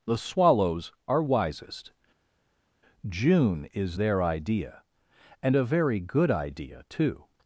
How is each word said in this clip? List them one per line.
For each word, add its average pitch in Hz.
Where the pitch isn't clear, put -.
The 113
swallows 104
are 143
wisest; 113
June 104
is 92
their 101
idea, 85
and 131
a 135
very 127
good 135
idea, 73
too. -